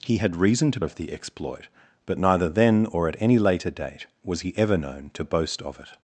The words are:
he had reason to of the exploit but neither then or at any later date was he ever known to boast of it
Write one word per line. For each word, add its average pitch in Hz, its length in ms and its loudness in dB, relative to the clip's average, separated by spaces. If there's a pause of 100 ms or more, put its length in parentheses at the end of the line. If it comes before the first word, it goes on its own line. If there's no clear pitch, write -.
he 117 140 0
had 95 220 -2
reason 120 340 2
to 120 120 -6
of 76 120 -8
the 78 160 -8
exploit - 560 -12 (380)
but 87 120 -4
neither 90 320 4
then 110 380 4
or 85 200 -2
at 78 120 -4
any 120 180 4
later 92 320 2
date 73 360 -12 (160)
was 87 200 -6
he 92 160 -6
ever 104 200 2
known 71 360 -8
to 82 100 -8
boast 82 380 -2
of 71 180 -12
it - 100 -20 (280)